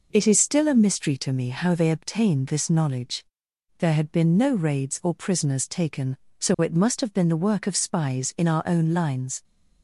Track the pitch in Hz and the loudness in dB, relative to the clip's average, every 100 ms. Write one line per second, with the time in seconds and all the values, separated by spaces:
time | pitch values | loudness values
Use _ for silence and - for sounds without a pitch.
0 | _ 214 214 202 - 285 302 254 208 - | _ 2 4 4 4 2 4 4 4 2
1 | - 139 - 131 123 131 175 170 160 160 | -2 -2 -2 -4 -4 -2 -2 2 0 0
2 | - - 226 139 135 151 - 160 156 127 | -4 -2 0 0 0 -4 0 0 0 -4
3 | 123 - _ _ _ _ _ _ 170 156 | -8 -10 _ _ _ _ _ _ 0 0
4 | 156 175 165 175 269 233 156 139 135 - | 0 2 4 4 2 0 0 -2 -4 -4
5 | 170 165 - 180 147 135 - - 165 - | -4 -4 -4 -2 0 -2 -4 -4 -4 -4
6 | 131 131 - _ - 180 165 165 220 - | -6 -6 -14 _ -2 0 0 2 0 0
7 | 240 196 170 160 202 202 208 - - 175 | -4 0 0 0 0 -2 -2 -4 -4 -2
8 | 143 127 131 - 170 160 - 170 160 175 | -2 -2 -4 -2 0 0 0 0 2 0
9 | 160 131 127 - _ _ _ _ | 0 -2 -6 -10 _ _ _ _